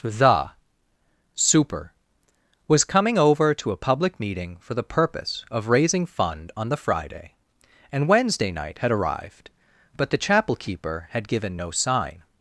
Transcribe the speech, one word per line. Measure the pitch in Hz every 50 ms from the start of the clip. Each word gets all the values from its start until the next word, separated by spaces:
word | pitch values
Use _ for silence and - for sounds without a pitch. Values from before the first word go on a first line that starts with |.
| -
The" | 113 104 107 139 131 110 76 67 - - _ _ _ _ _ _ _ _ _ _ _ _ _ _ _ _
super" | - - - - 160 147 _ - 76 78 - _ _ _ _ _ _ _ _ _ _ _ _ _ _ _
was | - 156 147 -
coming | - - 196 202 226 240 190
over | 147 151 147 147 156 151 147
to | - - 117
a | 98
public | - - 135 131 139 180 185 - -
meeting | 110 101 95 90 87 87 87 87
for | _ - 120
the | 117 117
purpose | _ - - 160 156 - - - - - - - -
of | 113 117 104
raising | 113 120 127 156 165 190 185 175
fund | - _ - 98 85 80 78 82 85 -
on | 107 110 117
the | 143
Friday, | - - - 95 80 - - - 80 - - _ _ _ _ _ _ _ _ _ _ _ _
and | - 139 143
Wednesday | 156 202 233 254 233 185 - - 95 85
night | 80 76 78 - -
had | - 120 113
arrived, | 104 92 78 69 73 80 - _ _ _ - _ _ _ _ _ _ _ _ _
but | - 139 -
the | -
chapel | - - - 202 214 220 - 120
keeper | - - - 92 - - 80 80 82 82 -
had | - 120 104
given | - 120 110 101 98 90
no | 85 87 85
sign. | 85 - - 127 131 123 92 69 76 87 _ _ _ _